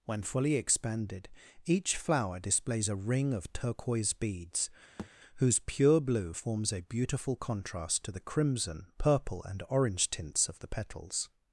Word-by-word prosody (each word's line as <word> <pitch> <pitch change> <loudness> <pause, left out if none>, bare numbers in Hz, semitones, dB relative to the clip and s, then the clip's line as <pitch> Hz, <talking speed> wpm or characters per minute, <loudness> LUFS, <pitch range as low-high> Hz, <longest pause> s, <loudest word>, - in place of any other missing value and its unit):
When 105 -2 -4
fully 130 +8 +1
expanded, 110 -8 0 0.4
each 180 +2 +3
flower 120 - 0
displays 105 +3 +2
a 105 - -2
ring 125 +8 0
of 100 -7 -7
turquoise 115 -3 -1
beads, 90 -3 -2 0.7
whose 125 -6 +5
pure 145 +3 +6
blue 115 - -1
forms 110 +3 -2
a 95 -3 -5
beautiful 125 +6 -2
contrast 95 -8 -2
to 110 - -7
the 95 - -10
crimson, 100 - -1
purple, 140 -11 +2
and 95 -2 -9
orange 110 -9 +3
tints 75 -4 +2
of - - -13
the - - -14
petals. - - -5
110 Hz, 145 wpm, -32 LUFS, 95-130 Hz, 0.7 s, pure